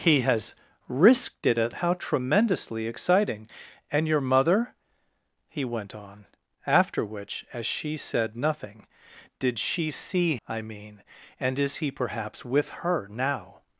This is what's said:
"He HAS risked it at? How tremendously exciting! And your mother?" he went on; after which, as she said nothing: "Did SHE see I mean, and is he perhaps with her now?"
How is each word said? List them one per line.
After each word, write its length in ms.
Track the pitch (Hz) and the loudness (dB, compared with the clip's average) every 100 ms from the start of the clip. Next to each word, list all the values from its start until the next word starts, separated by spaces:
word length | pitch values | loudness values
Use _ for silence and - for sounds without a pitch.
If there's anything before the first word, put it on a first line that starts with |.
"He 180 | 170 147 | 4 4
HAS 340 | 123 113 - - _ _ - | 4 0 -2 -12 _ _ -8
risked 580 | 131 190 254 - _ | 6 6 6 0 _
it 140 | 131 117 | 2 2
at? 160 | 117 | 0
How 220 | - 175 | 0 -2
tremendously 920 | 180 - 139 127 165 233 160 - 113 110 | -2 -2 -2 2 2 2 0 -2 -4 -4
exciting! 640 | 113 - 185 202 107 110 - - - _ | -4 2 2 2 -6 -10 -20 -20 -20 _
And 160 | 147 160 | -2 0
your 140 | 151 | 0
mother?" 540 | 131 131 139 202 240 _ _ _ _ _ _ _ _ | 4 4 6 2 0 _ _ _ _ _ _ _ _
he 160 | - | -6
went 320 | 127 117 101 110 | -4 -4 -6 -12
on; 320 | 101 104 101 _ _ _ | -14 -18 -20 _ _ _
after 400 | - 147 185 - | 2 2 2 -2
which, 400 | 104 107 101 - - | -4 -6 -8 -10 -8
as 140 | 120 110 | -6 -4
she 320 | - 151 151 | -4 -4 -6
said 380 | - 123 113 113 | -2 0 -2 0
nothing: 500 | 147 151 104 104 - _ - - - _ | -2 -2 -10 -14 -20 _ -20 -20 -20 _
"Did 180 | 131 117 | 0 0
SHE 320 | - - 156 | -2 0 -2
see 460 | 143 - 180 175 131 - | 0 0 2 2 0 -4
I 140 | 113 | -8
mean, 420 | 110 104 107 104 _ - - _ | -6 -12 -14 -18 _ -20 -20 _
and 180 | 131 131 | -2 0
is 200 | 143 - | 0 0
he 120 | 147 | -4
perhaps 540 | - 117 113 107 - | -2 -4 -4 -8 -10
with 240 | 120 135 143 - | 0 0 0 -6
her 240 | 175 165 98 | -2 -2 -4
now?" 540 | 107 131 131 92 - _ | -4 -4 -4 -10 -20 _